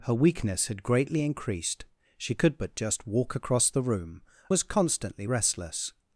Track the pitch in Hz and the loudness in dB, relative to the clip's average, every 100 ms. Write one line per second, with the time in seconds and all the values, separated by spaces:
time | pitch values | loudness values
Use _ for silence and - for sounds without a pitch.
0 | - 117 160 170 107 92 - 101 - 123 | 0 4 4 4 -2 -2 -2 -4 2 2
1 | 139 151 147 147 - 90 - - - _ | 2 0 -2 -2 -4 -4 -4 -6 -12 _
2 | _ _ - 117 165 139 95 - 110 - | _ _ -6 2 2 2 -8 -6 -4 -4
3 | 110 113 123 131 - 123 - 139 123 104 | 0 0 0 -4 0 2 4 2 0 -2
4 | 82 82 _ _ _ 185 - 208 170 - | -2 -14 _ _ _ 0 2 2 2 0
5 | 101 - 101 127 - - 85 - - _ | -6 -8 -2 0 0 -2 -8 -8 -10 _
6 | _ | _